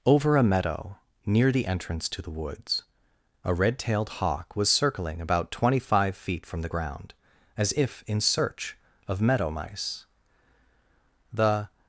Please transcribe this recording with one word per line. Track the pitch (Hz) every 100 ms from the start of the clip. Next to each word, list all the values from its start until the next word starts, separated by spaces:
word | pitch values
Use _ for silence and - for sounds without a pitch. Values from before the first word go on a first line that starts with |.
Over | - 143 151
a | 147
meadow, | 113 95 90 78 92 98 _ _ -
near | 107 131
the | 131 92
entrance | 92 - 82 -
to | -
the | 78
woods, | 80 76 - - - - _ _ _ _ _
a | -
red | 87 101 131
tailed | - 107 107 -
hawk | 90 71 -
was | - 104
circling | - 143 - 85 80
about | 85 87 82
twenty | - 120 131
five | - 104 98 95
feet | - 85
from | - 85
the | 82
ground, | 85 76 73 - - _ _ _ -
as | 101
if | - 131 - -
in | 107
search | - - - - - - _ _ -
of | 98
meadow | 113 127 80
mice. | 78 87 101 - - - _ _ _ _ _ _ _ _ _ _ _ _
The | 113 107 104 104 _